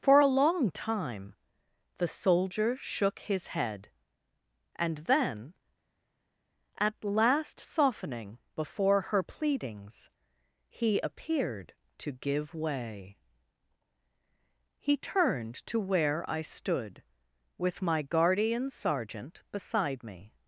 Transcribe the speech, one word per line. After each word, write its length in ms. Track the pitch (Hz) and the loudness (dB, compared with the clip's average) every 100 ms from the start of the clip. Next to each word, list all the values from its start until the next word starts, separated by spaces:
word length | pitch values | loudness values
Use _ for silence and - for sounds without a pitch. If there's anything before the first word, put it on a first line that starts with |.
For 180 | - 285 | 8 8
a 140 | 277 | 8
long 400 | 262 294 370 220 | 6 4 4 0
time 640 | - - 220 147 104 98 - _ _ _ _ _ - | -2 -4 -2 -2 -6 -10 -16 _ _ _ _ _ -4
the 100 | 170 | -2
soldier 720 | - 196 175 185 214 220 254 | 2 4 4 2 0 -2 -2
shook 420 | - - 202 - | -6 0 0 0
his 300 | - 196 - | -4 -4 -2
head, 400 | 170 120 101 - _ _ _ _ _ _ _ _ - | -2 -2 -4 -12 _ _ _ _ _ _ _ _ -4
and 220 | 165 151 | -2 -2
then, 560 | 175 294 208 104 127 - _ _ _ _ _ _ _ _ _ _ _ - | 2 2 2 -4 -10 -18 _ _ _ _ _ _ _ _ _ _ _ -4
at 240 | 214 - | -4 -2
last 600 | 208 202 226 294 302 - | -2 2 4 2 -2 -10
softening 800 | - - 277 - 165 120 101 117 _ - | -4 4 2 2 -6 -6 -8 -14 _ -6
before 520 | 156 - 196 202 - | -6 0 4 4 2
her 160 | 202 | 0
pleadings, 840 | 175 - 302 269 127 104 101 - - _ _ _ _ _ _ | 0 -4 -2 -2 -4 -8 -14 -18 -20 _ _ _ _ _ _
he 320 | - 226 208 | -2 0 2
appeared 720 | 151 - - 320 170 104 90 _ _ - | -2 -6 -2 0 0 -4 -10 _ _ -8
to 120 | 151 | -8
give 420 | 127 143 143 151 | -4 -2 -2 -2
way. 600 | 165 156 139 117 104 95 101 _ _ _ _ _ _ _ _ _ _ _ _ _ _ _ _ | -4 -2 -2 -4 -8 -12 -18 _ _ _ _ _ _ _ _ _ _ _ _ _ _ _ _
He 200 | - 285 | -2 0
turned 680 | - 392 302 135 113 117 - | 0 2 2 0 -4 -10 -4
to 140 | 226 | -4
where 500 | 190 185 151 151 - | 0 2 2 0 -4
I 120 | 156 | -6
stood 600 | 160 - - 156 107 92 _ _ _ _ _ - | -6 -6 -2 -2 -2 -12 _ _ _ _ _ -2
with 240 | 180 - | -2 0
my 200 | 180 156 | 0 0
guardian 680 | 143 160 170 185 220 233 269 | 2 4 4 4 0 0 -4
sergeant 760 | - 185 143 110 107 131 - _ | -2 0 0 -4 -8 -10 -14 _
beside 520 | 208 - 214 160 135 | -8 -2 0 0 -4
me. 320 | 113 90 104 _ | -8 -12 -16 _